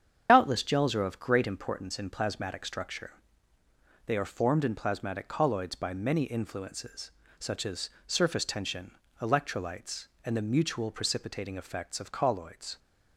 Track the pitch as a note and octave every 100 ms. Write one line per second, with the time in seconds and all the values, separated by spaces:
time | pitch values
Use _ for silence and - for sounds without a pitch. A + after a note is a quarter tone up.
0 | _ _ - C4 C#3 A#2 - C#3+ C#3+ A2
1 | F#2+ - - B2 A#2 F#2+ - A2 F#2+ -
2 | G2 - G#2+ - F#2+ F#2+ - - F2+ -
3 | - - _ _ _ _ _ _ _ _
4 | - G#2+ G2 - A#2+ D#3 C#3 G#2 G#2+ G2+
5 | G2+ F#2+ - - D3 G2+ F2+ - F2+ F#2
6 | A2 E3 C3 A#2 G#2+ G2+ F#2+ - - -
7 | - _ - - - G2+ G#2+ F2 - -
8 | - - E3+ G#2 - G#2+ F#2+ F#2 G2 _
9 | _ _ A2+ C#3 - G#2+ F2 F#2 - -
10 | - _ - A2+ G#2+ C3+ D#3+ - A2 -
11 | - - G#2 - G2 F#2 - F#2 F2 -
12 | G#2 - C#3 G2 D#2+ - - - _ _
13 | _